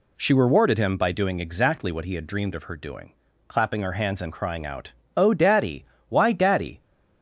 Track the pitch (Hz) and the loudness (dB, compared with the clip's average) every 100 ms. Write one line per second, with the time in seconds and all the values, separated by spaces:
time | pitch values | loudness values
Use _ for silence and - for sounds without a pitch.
0 | _ _ - 131 123 165 214 113 98 95 | _ _ 2 4 6 6 4 2 2 2
1 | 90 90 95 90 85 87 131 160 98 80 | 0 0 -2 -2 -6 0 0 0 -4 -6
2 | 85 87 78 101 101 82 - 80 76 55 | -6 -8 -6 -4 -4 -6 -10 -12 -12 -12
3 | 50 _ _ _ _ - 110 107 95 90 | -16 _ _ _ _ -2 0 -2 -4 -2
4 | 104 95 85 - 92 85 73 67 - _ | -2 -2 -6 -6 -6 -6 -8 -10 -14 _
5 | _ - 202 175 175 214 104 69 - _ | _ 2 2 4 4 4 0 -8 -16 _
6 | _ 120 220 208 185 175 76 - _ _ | _ 2 2 2 2 2 -2 -12 _ _
7 | _ _ | _ _